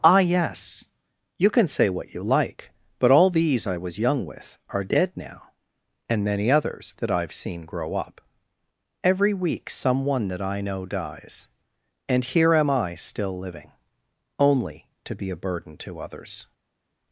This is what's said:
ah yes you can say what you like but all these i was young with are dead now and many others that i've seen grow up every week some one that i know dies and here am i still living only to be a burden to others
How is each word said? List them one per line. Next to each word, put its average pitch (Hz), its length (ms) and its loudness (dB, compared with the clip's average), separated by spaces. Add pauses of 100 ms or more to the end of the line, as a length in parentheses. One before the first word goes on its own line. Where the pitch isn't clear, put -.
ah 175 140 8
yes 180 680 0 (520)
you 202 140 4
can 208 160 4
say 123 200 4
what 90 260 -4
you 90 100 -6
like 120 480 0 (260)
but 123 140 4
all 170 180 8
these 160 380 2
i 92 100 -2
was 87 220 -6
young 120 260 0
with - 320 -14 (120)
are 98 140 -2
dead 147 320 0
now - 360 -12 (580)
and 107 140 0
many 104 260 0
others - 480 0
that 107 140 -2
i've 87 220 -2
seen 87 320 -4
grow 85 280 -6
up - 260 -6 (840)
every 190 300 2
week 180 360 -2
some 135 360 0
one 131 240 0
that 92 120 -4
i 98 180 -2
know 98 280 -4
dies 85 640 -8 (600)
and 127 140 2
here 165 320 2
am 151 140 4
i 101 260 0
still 95 420 -2
living 90 340 -10 (680)
only 123 480 2 (160)
to - 100 -8
be 98 160 -4
a 90 60 -4
burden 85 420 -6
to 82 220 -12
others - 480 -6 (640)